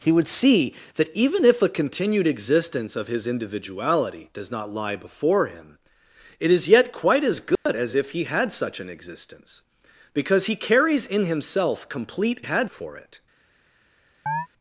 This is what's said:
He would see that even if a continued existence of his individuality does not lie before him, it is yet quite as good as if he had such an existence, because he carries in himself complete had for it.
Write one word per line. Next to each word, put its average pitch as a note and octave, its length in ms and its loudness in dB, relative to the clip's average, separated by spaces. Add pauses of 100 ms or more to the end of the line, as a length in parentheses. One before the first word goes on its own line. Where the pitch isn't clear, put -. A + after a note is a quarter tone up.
He D#3+ 100 2
would E3 160 4
see G#3+ 460 6 (220)
that - 180 0
even C#4 320 2
if A#3+ 160 6
a F#3+ 80 2
continued F#3 560 -2
existence B2+ 720 -2
of G#2+ 120 -6
his A2+ 200 -4
individuality G#2+ 1040 -4
does G2 160 -12
not G#2+ 240 -8
lie G#2 220 -4
before D3 500 -2
him, E2 320 -18 (640)
it D#3+ 100 0
is F3 180 4
yet A#3+ 240 6
quite A#3+ 320 2
as A3 160 0
good - 380 -2
as A#2 200 -4
if C3+ 160 0
he E3+ 120 -4
had E3+ 300 -2
such - 260 -4
an F2+ 100 -12
existence, - 720 -16 (520)
because F3+ 320 2
he A3 100 0
carries C#4 500 2
in G3+ 200 -2
himself D#3+ 640 -2
complete G3 580 -6
had F3+ 300 -4
for D2+ 300 -14
it. - 240 -20 (1400)